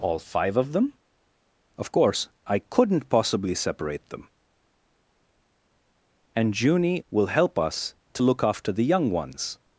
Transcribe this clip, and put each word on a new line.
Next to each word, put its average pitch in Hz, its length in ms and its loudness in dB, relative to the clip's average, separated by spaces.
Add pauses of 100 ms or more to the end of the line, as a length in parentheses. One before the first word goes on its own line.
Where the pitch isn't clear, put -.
"All 82 180 -2
five 92 380 -2
of 135 160 -2
them?" 247 200 0 (840)
"Of - 140 -8
course 127 360 2 (180)
I 104 140 0
couldn't 196 480 2
possibly 98 480 2
separate 76 540 -6
them. - 180 -12 (2000)
And 113 240 0
Junie 175 520 2
will 104 160 2
help 165 320 0
us - 360 -4 (180)
to 127 100 -2
look 131 220 2
after 107 280 -2
the 107 140 0
young 156 260 0
ones." 71 480 -6 (200)